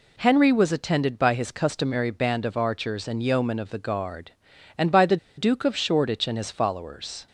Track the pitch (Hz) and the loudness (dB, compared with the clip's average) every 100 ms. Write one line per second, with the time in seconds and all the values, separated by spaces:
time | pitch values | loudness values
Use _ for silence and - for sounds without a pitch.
0 | _ _ 240 277 277 240 180 160 - 156 | _ _ 4 6 6 4 2 0 0 0
1 | 135 120 123 120 117 - 156 - 135 123 | 0 2 2 2 -4 -2 -4 -2 -2 -2
2 | 120 107 123 120 113 117 113 110 117 104 | -4 -2 0 0 -2 -2 -2 -2 -6 -6
3 | 120 117 123 131 120 110 101 107 - 101 | -6 -4 0 0 0 -4 -6 -8 -6 -6
4 | 95 85 85 _ _ - - - 165 190 | -6 -10 -18 _ _ -20 -18 -4 2 4
5 | 185 185 _ - 214 247 285 - - 156 | 4 2 _ -2 -2 0 -2 -2 0 0
6 | 131 110 - 113 107 - 107 92 82 71 | 0 -2 -4 -4 -6 -2 -2 -2 -12 -14
7 | - - - | -14 -14 -16